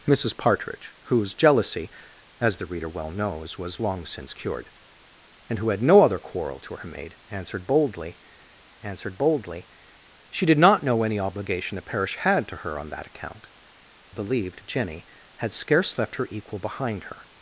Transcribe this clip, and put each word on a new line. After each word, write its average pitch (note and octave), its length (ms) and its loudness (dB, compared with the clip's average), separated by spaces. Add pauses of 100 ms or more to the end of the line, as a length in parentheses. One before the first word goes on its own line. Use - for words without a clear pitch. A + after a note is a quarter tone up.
Missus C#3 260 4
Partridge, - 680 0
whose G#2+ 320 2
jealousy, A#2+ 560 4 (480)
as A2+ 180 2
the F#2+ 80 -8
reader E2 240 -6
well D#2+ 220 -6
knows, E2+ 480 -4
was F2 200 -4
long F#2+ 260 -2
since - 280 -6
cured, B1+ 380 -6 (760)
and A2+ 120 -4
who A2 100 0
had G2+ 140 0
no F#3 180 10
other G#2 160 4
quarrel D2 440 -6
to - 140 -10
her - 120 -12
maid, D2+ 280 -10 (140)
answered F#2 380 -6
boldly B2+ 500 0 (640)
answered G2 360 -8
boldly, A2 480 0 (640)
She - 140 -2
did D#3 140 6
not F3+ 260 6
know A#2 200 2
any A2 140 0
obligation G2 580 -4
the F#2 60 -6
parish - 340 -4
had F3+ 320 0
to F2+ 80 -12
her D#2+ 240 -6
on D2+ 120 -8
that D2 160 -10
account; - 400 -14 (640)
believed G#2 560 -4
Jenny F2 400 -4 (300)
had A2+ 160 -4
scarce - 440 2
left A2+ 200 -2
her B2+ 160 -4
equal G#2 260 -8
behind G#2+ 460 -4
her. - 240 -16 (140)